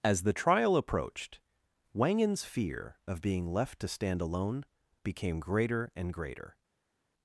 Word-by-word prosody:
As 100 -5 +4
the 105 0 +4
trial 185 - +6
approached, 145 - -2 0.5
Wangen's 205 -1 +3
fear - - -4
of 95 -4 -6
being 90 -4 -1
left 125 +7 -1
to - - -2
stand 95 -4 -1
alone 95 +11 -2 0.4
became 80 -2 -3
greater 115 +7 +1
and 90 -1 -4
greater. - - -9
105 Hz, 130 wpm, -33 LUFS, 90-140 Hz, 0.5 s, trial